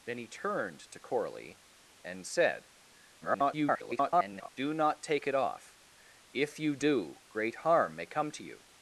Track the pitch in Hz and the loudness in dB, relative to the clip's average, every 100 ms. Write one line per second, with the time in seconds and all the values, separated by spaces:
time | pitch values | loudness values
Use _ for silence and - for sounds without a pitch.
0 | - 120 113 - 196 190 104 71 - - | -8 -8 -8 -6 -4 -2 -4 -8 -18 -18
1 | - 123 73 55 60 - - - - - | -2 -2 -2 -6 -14 -18 -20 -20 -20 -14
2 | 90 92 87 - 143 58 - - - - | -10 -10 -4 2 2 2 -8 -20 -20 -20
3 | - - 165 - 139 151 147 - - 120 | -20 -10 -2 2 2 2 2 0 0 0
4 | 139 175 101 196 - - 139 156 151 - | 4 4 2 -6 -10 -4 -2 2 2 2
5 | - 143 143 135 113 - - - - - | 0 0 2 0 0 -4 -16 -20 -20 -20
6 | - - - 117 143 - 151 139 143 135 | -20 -20 -8 -2 -2 0 -2 2 4 4
7 | 80 - - 110 110 - 160 165 90 80 | 0 -10 -8 -2 -2 0 4 4 4 -2
8 | 82 151 151 - 87 53 - - | -6 -4 -4 -6 -14 -14 -20 -20